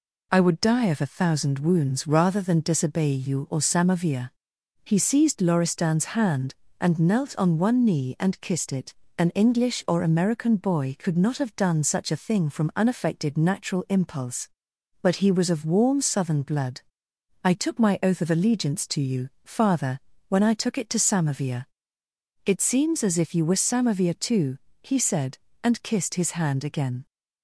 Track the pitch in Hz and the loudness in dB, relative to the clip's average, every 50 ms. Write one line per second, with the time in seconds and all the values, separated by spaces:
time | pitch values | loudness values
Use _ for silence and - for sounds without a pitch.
0 | _ _ _ _ _ _ 185 185 180 180 170 - - 220 233 254 240 190 151 - | _ _ _ _ _ _ 2 4 4 4 2 2 2 2 2 2 2 0 0 0
1 | 147 - - - 190 170 160 143 - 143 139 139 143 170 185 170 143 131 127 135 | -2 -6 -2 -2 0 0 2 0 0 -2 -2 0 0 2 2 2 2 0 -2 -4
2 | - 151 147 160 170 190 180 208 185 185 170 165 151 - 160 - - 151 - 170 | -2 2 4 4 4 4 0 -2 -2 0 0 0 2 0 -2 0 -2 -2 -2 0
3 | 156 147 135 135 131 139 135 135 139 - 170 156 143 - - 175 175 180 185 170 | 0 0 0 -2 -4 -4 -4 -4 -4 -4 -4 -2 -2 0 2 2 2 2 0 0
4 | 180 165 139 123 127 127 _ _ _ _ _ _ _ _ _ _ _ - 214 185 | -2 -2 -2 -4 -6 -10 _ _ _ _ _ _ _ _ _ _ _ 0 0 0
5 | - - - 285 311 302 - - 190 170 170 170 170 165 - - 175 160 156 156 | 2 2 2 2 2 2 2 0 2 2 2 2 0 -2 -2 -2 0 0 0 0
6 | - - - 226 220 190 147 131 131 135 - _ - - - _ - 175 165 160 | -2 -2 -2 0 0 2 0 -2 -4 -6 -8 _ -20 -20 -10 _ 0 0 2 2
7 | 160 170 202 247 285 254 - - 196 180 165 156 175 214 240 254 240 220 180 143 | 2 2 2 0 -2 -4 -4 0 0 0 2 2 2 2 2 2 2 2 2 0
8 | 131 127 123 _ 185 190 185 _ - - 180 156 - - 139 131 - - - - | -2 -4 -6 _ -2 -2 -2 _ -6 -6 -4 -4 -4 -6 -6 -8 -8 -10 -20 -20
9 | - - _ - 175 175 - 196 208 240 240 240 240 247 233 - - - 170 170 | -20 -14 _ 0 0 0 2 2 2 2 4 2 0 -2 -2 -4 -4 -2 -2 0
10 | 180 160 160 165 180 208 233 - - 233 226 180 - 196 180 151 135 131 135 _ | 2 2 2 2 2 0 -2 -2 0 0 0 0 0 -2 -2 0 -2 -4 -6 _
11 | - 196 160 175 180 233 262 - 285 214 _ - 202 180 165 156 143 - - 175 | -4 -2 0 2 2 0 0 -2 -6 -8 _ -2 0 0 2 0 0 0 -2 -4
12 | - - 156 - - - 220 202 165 147 - - 156 156 _ 190 214 240 240 - | -4 -4 -6 -6 -4 -2 -2 0 0 -2 -2 -2 -4 -2 _ 0 0 0 0 -2
13 | - 160 - _ - 151 143 156 156 180 196 - - - 196 180 - - 196 190 | -4 -4 -4 _ -6 -4 0 0 0 0 0 -2 -4 -4 -4 -4 -2 0 0 0
14 | 175 - - 135 127 123 123 - - _ _ _ _ _ _ _ _ _ _ _ | 0 -2 -4 -8 -8 -6 -8 -10 -12 _ _ _ _ _ _ _ _ _ _ _
15 | - 185 170 - 196 202 185 185 180 175 175 151 151 156 170 202 233 254 277 285 | 0 0 0 2 2 2 2 2 2 0 0 -2 0 0 2 2 2 2 2 0
16 | 262 - - 208 180 165 156 143 139 - 151 147 135 127 131 - _ _ _ _ | -2 -2 -2 -2 -2 0 0 -2 0 -2 -4 -4 -4 -4 -8 -12 _ _ _ _
17 | _ _ _ _ _ _ _ _ - 185 180 - - 311 - - 226 208 190 - | _ _ _ _ _ _ _ _ 0 0 0 0 -2 -6 0 2 2 2 2 2
18 | - 190 185 - 175 156 165 160 180 226 233 185 - 147 143 - - - - 151 | 2 0 2 0 0 0 2 2 2 2 0 0 0 -4 -2 -4 -6 -4 -4 -4
19 | 139 131 131 127 127 135 _ _ _ - - - 226 208 180 151 143 131 131 139 | -2 -2 -2 -4 -6 -8 _ _ _ -10 -2 0 2 2 2 2 0 -4 -4 -6
20 | _ - - - _ _ 190 196 208 220 220 - - 247 - 277 233 _ - 220 | _ -20 -20 -20 _ _ 0 2 2 2 2 0 -4 -6 -4 -6 -8 _ -2 -2
21 | - - 220 185 160 151 139 - 139 131 123 123 135 _ _ _ _ _ _ _ | 0 2 2 2 0 0 -2 -2 -4 -4 -4 -6 -8 _ _ _ _ _ _ _
22 | _ _ _ _ _ _ _ _ _ - 190 - - - - 262 294 320 320 - | _ _ _ _ _ _ _ _ _ -2 0 0 0 0 2 2 2 2 0 0
23 | - 196 165 170 165 - - 170 160 156 190 190 - - 247 247 247 240 208 180 | 0 0 2 0 -2 0 0 0 2 2 0 0 0 0 0 0 0 0 2 2
24 | 185 170 165 _ - - 240 208 151 131 131 - _ - - _ _ - 269 262 | 0 0 0 _ -2 0 0 0 2 0 -4 -8 _ -20 -20 _ _ -2 -2 0
25 | - - 214 156 131 131 - _ _ _ _ _ - 240 233 - - - 226 190 | 0 0 0 -2 -2 -4 -8 _ _ _ _ _ -2 -2 -2 0 -2 -2 -2 -2
26 | - - - 180 175 - - 170 165 147 139 135 147 151 - 156 139 127 123 123 | -2 -2 -4 -4 -4 -2 -2 -2 -2 0 0 -2 -4 -4 -4 -4 -4 -2 -4 -8
27 | 143 _ _ _ _ _ _ _ | -10 _ _ _ _ _ _ _